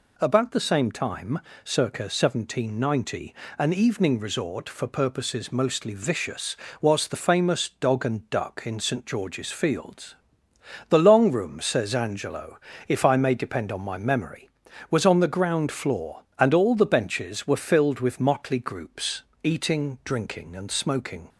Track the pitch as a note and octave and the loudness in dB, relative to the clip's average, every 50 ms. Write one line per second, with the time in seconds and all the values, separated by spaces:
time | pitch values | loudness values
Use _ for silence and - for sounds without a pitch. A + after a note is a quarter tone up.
0 | _ _ _ _ E3 C#3+ B2+ G#3+ A#3+ B3 - - - - F3+ D3+ C3 G#2+ - - | _ _ _ _ 0 4 4 2 2 2 -2 -2 0 2 2 2 2 0 -2 -4
1 | C#3 A2+ F2+ E2+ F2+ G2+ C#3 E3+ _ - - - _ - - - B2+ A2 - - | -4 -4 -4 -8 -6 -6 -6 -6 _ -14 -20 -20 _ -4 0 0 0 0 -2 -8
2 | G#2+ F#2+ - - - C3+ - A#2+ G#2 - - B2+ A#2 A2 G#2+ A2 B2+ C#3+ D3 C3+ | -8 -6 0 0 0 2 2 -2 -6 -4 -6 -6 -4 -4 -4 -2 -2 0 0 -2
3 | G#2 - - E2+ D2 - _ - - - - - D3+ D3+ F3+ F#3 A3 A#3+ G#3 - | -2 -4 -8 -10 -12 -14 _ -18 -18 -14 -4 -2 0 0 2 4 4 2 4 4
4 | F#3+ D3+ B2+ A2 G#2+ G#2 - - G2 E2+ F2+ A2+ - - - - C#3 B2 - - | 2 2 2 0 -2 -4 -4 -4 -6 -6 -8 -10 -10 -12 -6 -6 -6 -4 0 -2
5 | C#3 B2+ B2+ - A#2+ - - A#2 G#2 - - B2 C3+ B2+ - - - A#2 G#2 F#2+ | -2 0 -2 -6 -8 -6 -6 -6 -6 -4 -2 -2 -2 -2 -2 -6 -8 -8 -10 -6
6 | G2 D#3+ E3 - - - - - - - - - - - - - - D3+ D#3 D3+ | -4 -4 -4 -4 -4 -8 -8 -8 -10 -10 -10 -10 -14 -18 -10 0 2 2 2 2
7 | - - - - - - F3 F3+ F3+ F3 E3+ - - - _ _ - C3 C3+ B2+ | 0 -6 -6 -2 2 2 2 4 4 2 0 -2 -4 -8 _ _ 0 2 2 2
8 | - B2 A2+ G#2+ - _ - G2+ - - _ - - A#2 A2 A2 - - C3+ B2 | 0 -4 -4 -4 -6 _ -4 -4 -4 -4 _ -10 -8 -8 -6 -6 -4 -4 -6 -6
9 | - - - G#2+ F#2+ F#2+ - - E2 - - - - D#3+ A2+ F#2 - - - - | -6 -6 -6 -6 -6 -6 -10 -10 -10 -12 -4 -2 0 0 0 -2 -6 -12 -18 -20
10 | - - - _ _ _ _ _ _ _ _ _ _ - - - - _ F3 D#3+ | -20 -20 -20 _ _ _ _ _ _ _ _ _ _ -20 -20 -20 0 _ 4 8
11 | E3 G3+ G#3+ A3+ A#3 G3 B2+ A2+ F#2+ D2+ C#2+ D#2 - - - C3+ G#2+ G2+ B2+ B2 | 10 10 10 10 8 4 2 0 -2 -4 -8 -6 -6 -2 0 0 0 0 -2 -2
12 | A#2 G#2+ G2+ F#2+ - F#2+ D#2+ D#2 D2 - - - - - - - - - D3+ - | -2 -2 -4 -6 -8 -8 -8 -10 -12 -12 -18 -20 -20 -20 -20 -20 -4 -2 0 4
13 | - C#3+ C3 C3 C3 C3 C3 - - - - B2+ G#2+ G2+ G#2+ F#2+ G2 G2 F#2 F#2 | 6 6 6 6 4 2 2 0 -2 -4 -2 -4 -4 -4 -6 -8 -6 -8 -8 -4
14 | G2+ B2+ C#3 B2 F#2 - - - - _ _ _ _ - - - - _ - D#3+ | -2 0 0 0 -2 -6 -14 -20 -20 _ _ _ _ -20 -20 -20 -4 _ 0 4
15 | - G3 F3+ F3+ F3 D#3 - F3+ F#3 F3 E3+ D#3+ D#3 D3 - - - D3 B2 F#2 | 6 6 6 6 4 2 2 0 0 0 0 0 0 -2 -4 -2 -2 -2 -2 -2
16 | D#2+ D#2 - - _ _ _ - C3 C#3 D#3 F3 F#3+ A#3 B3 G#3 G3+ - E3+ B2+ | -4 -8 -12 -14 _ _ _ 4 4 6 6 6 6 4 4 4 4 4 4 2
17 | G#2+ - - - G2+ F2 G#2 - - - C#3+ - - - F3 D#3 D3 D3 C3+ A#2 | 2 -2 -6 -8 -8 -8 -10 -8 0 0 0 0 2 2 4 4 4 2 0 0
18 | B2+ B2 - - B2+ C#3 C#3+ - - - C3+ B2 A#2+ - G#2 F2+ D#2+ - _ - | -2 -4 -2 0 0 0 0 0 -2 -4 -4 -4 -4 -6 -10 -10 -12 -14 _ -8
19 | - - - - _ _ _ _ - D#3 E3 D#3 - - D#3+ D3+ D3 C#3+ C3 - | -6 -6 -6 -8 _ _ _ _ -2 -2 -2 0 -2 -2 0 0 -2 -4 -6 -8
20 | _ - C3+ A#2 G2+ - - - D#2 D#2+ E2+ F#2+ G2 G2+ - - - - C3+ C3 | _ -4 -4 -4 -4 -6 -10 -12 -12 -12 -12 -12 -8 -6 -6 -4 -2 0 -2 -2
21 | B2+ - F#2+ F2 E2 - _ | -4 -6 -14 -14 -16 -18 _